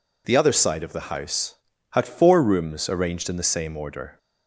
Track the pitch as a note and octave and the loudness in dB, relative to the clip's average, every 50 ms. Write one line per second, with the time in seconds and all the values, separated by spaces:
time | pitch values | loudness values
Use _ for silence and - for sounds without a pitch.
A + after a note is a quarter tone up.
0 | _ _ _ _ _ - A#2 C#3 D#3 D3 A2+ - - F#2+ D#2+ D#2+ D#2+ D#2 - E2+ | _ _ _ _ _ 2 2 4 4 4 4 4 0 0 -2 -4 -8 -8 -10 -12
1 | - - - C#2+ D2 D2 - - - - - _ _ _ _ _ _ _ - B2+ | -10 -8 -8 -8 -8 -6 -6 -6 -6 -8 -12 _ _ _ _ _ _ _ -2 -2
2 | B2 - - - E3+ F3 F#3 F3 C#3 G#2+ G2 F2+ E2 D#2+ D#2 D2+ - - F#2+ F2+ | -2 -2 0 4 6 6 6 6 4 4 2 2 0 -4 -8 -8 -6 -4 -2 -2
3 | F2+ F2 F2 F2 - - F2+ F2 E2+ - - F2 D#2+ D#2 D#2 D2+ D2+ D2 D2 C#2+ | -2 -2 -4 -6 -6 -6 -6 -4 -2 -2 -2 -2 -6 -6 -8 -8 -10 -10 -10 -10
4 | C2 - _ _ _ _ _ _ _ | -12 -12 _ _ _ _ _ _ _